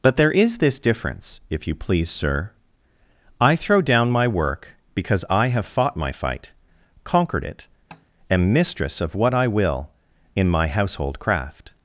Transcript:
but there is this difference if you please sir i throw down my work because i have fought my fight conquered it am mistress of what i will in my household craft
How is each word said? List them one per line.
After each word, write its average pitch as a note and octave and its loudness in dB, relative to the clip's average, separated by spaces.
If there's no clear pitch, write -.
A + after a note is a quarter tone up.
but E3 2
there D#3 4
is A3+ 2
this C#3+ 0
difference - -4
if - -6
you E2 -4
please E2+ -2
sir D2 -2
i C#3 4
throw G3+ 2
down A#2+ 2
my A#2+ 2
work D#2+ -2
because G2 0
i A2 2
have B2 -2
fought C3 -2
my D2 -4
fight - -6
conquered F3 0
it - -12
am F#2 4
mistress - 0
of E2+ -4
what A#2+ 0
i B2+ 2
will F2 0
in F#2 2
my E2 2
household D2 -4
craft C#2+ -6